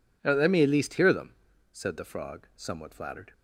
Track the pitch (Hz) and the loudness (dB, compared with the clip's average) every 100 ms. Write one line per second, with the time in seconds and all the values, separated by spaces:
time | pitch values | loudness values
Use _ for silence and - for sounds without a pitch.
0 | _ _ 139 139 160 185 143 147 - - | _ _ -2 2 4 4 4 4 0 2
1 | 185 92 67 _ _ _ _ - 101 82 | 2 2 -4 _ _ _ _ -8 -8 -8
2 | 85 87 71 82 - _ - 82 78 - | -10 -10 -10 -14 -20 _ -10 -10 -12 -14
3 | 76 69 - _ | -12 -12 -18 _